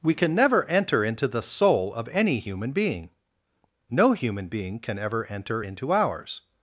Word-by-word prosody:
We 160 0 +3
can 165 0 +1
never 255 +5 +4
enter 180 - +2
into 110 +5 -1
the 115 -3 -4
soul 145 - +2
of 115 0 -7
any 195 - +2
human 100 +4 -7
being. 135 - -2 0.8
No 250 - +5
human 105 - -4
being 100 +2 -7
can 110 -2 -6
ever 105 +2 -3
enter 105 +2 -6
into 95 -2 -7
ours. - - -1
115 Hz, 170 wpm, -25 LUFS, 100-170 Hz, 0.8 s, No